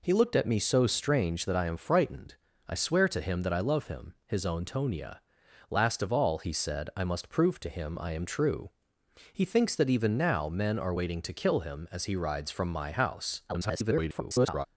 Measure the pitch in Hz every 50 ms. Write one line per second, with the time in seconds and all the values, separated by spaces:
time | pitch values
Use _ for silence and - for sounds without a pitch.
0 | - 170 185 214 233 233 - 135 - 110 113 104 - - - 127 127 110 - -
1 | - - 147 135 95 85 85 85 - - 90 90 87 85 82 - - - 156 185
2 | 156 - - 139 95 - - _ _ _ _ _ _ - 85 - - - 160 185
3 | 190 180 - - - - 90 87 90 92 85 87 98 127 156 151 - - 76 60
4 | 64 78 - _ _ _ 110 98 - 90 82 85 87 - - 131 143 135 92 76
5 | 65 52 - - _ _ _ _ _ _ - - - _ - 98 110 117 - -
6 | 104 95 120 143 135 90 80 80 - 87 82 - - - 76 73 73 71 _ -
7 | 92 90 87 - - - - - 165 180 - - - 85 - 87 78 76 82 -
8 | 82 82 80 80 87 - - - 151 147 95 - - - _ _ _ _ _ _
9 | _ _ _ - - - _ - 185 - - 233 240 - - - 151 131 127 117
10 | 113 107 107 127 165 175 117 80 76 78 82 95 104 104 110 - - 92 87 87
11 | 90 85 85 85 - - - - - - 175 113 78 76 71 73 82 - - 90
12 | - - 98 92 85 78 73 73 76 - - - 92 87 82 76 73 73 - 123
13 | 131 - - - - - - - _ - - 87 85 110 - - 104 110 127 156
14 | 80 78 - - - - - - 123 - 78 71 69 _ _